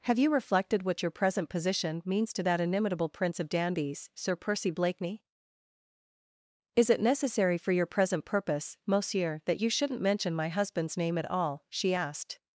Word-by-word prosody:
"Have 240 -1 +3
you 290 +4 +5
reflected 205 -7 +2
what 180 -2 -2
your 170 - 0
present 190 -2 0
position 175 -2 -1
means 215 +4 0
to 185 - -2
that 175 -2 +2
inimitable 180 -1 0
prince 175 +2 -2
of 165 -3 -3
dandies, 170 -4 -2
Sir 185 - -1
Percy 205 +1 -1
Blakeney?" 180 +4 -2 1.5
"Is 235 0 +6
it 235 - +6
necessary 225 -7 +2
for 180 +3 -2
your 180 -1 +3
present 185 -2 +1
purpose, 155 -8 -2
Monsieur, 195 -6 0
that 175 +2 0
you 230 - +3
shouldn't 265 +1 0
mention 195 -3 +1
my 160 0 -1
husband's 180 -3 -2
name 170 -1 0
at 160 - -4
all?" 155 -6 -2
she 185 -1 0
asked. 160 -5 -3
185 Hz, 170 wpm, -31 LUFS, 170-205 Hz, 1.5 s, Is